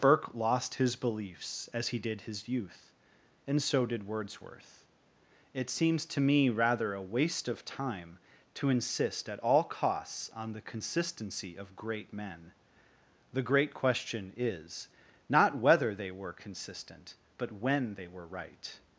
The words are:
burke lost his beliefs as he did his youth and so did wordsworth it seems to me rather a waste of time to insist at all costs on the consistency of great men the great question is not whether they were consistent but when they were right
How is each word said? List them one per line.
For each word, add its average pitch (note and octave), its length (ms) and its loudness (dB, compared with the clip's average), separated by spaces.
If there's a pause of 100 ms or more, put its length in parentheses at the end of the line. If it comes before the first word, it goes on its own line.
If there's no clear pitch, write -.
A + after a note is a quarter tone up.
burke D3 320 6
lost A#2 420 0
his B2+ 200 4
beliefs G#2+ 800 -6
as A#2 140 -4
he A#2+ 100 -2
did G#2+ 220 -4
his G#2 280 -10
youth A#2 400 -4 (580)
and C#3+ 140 2
so C3 240 2
did A2 220 -4
wordsworth - 720 -10 (720)
it B2+ 160 -2
seems E3 380 2
to - 140 0
me C#3 280 6
rather A2+ 440 4
a G2 100 -4
waste B2 440 0
of - 160 -4
time F2+ 540 -8 (380)
to C#3 140 2
insist B2 600 0
at G#2 100 -8
all C3 240 6
costs - 720 -2
on A2 180 -6
the G#2+ 80 -10
consistency G#2+ 960 -6
of F#2+ 200 -12
great A2 360 -6
men F2+ 400 -10 (800)
the B2+ 100 0
great C#3 320 2
question A#2 600 0
is F#2+ 520 -4 (420)
not D3+ 280 6
whether C3 380 6
they F#2+ 160 -6
were F#2 220 -8
consistent - 840 -14 (220)
but A#2 160 -4
when A#2+ 400 0
they F#2 140 -10
were F2 200 -12
right E2 540 -12 (200)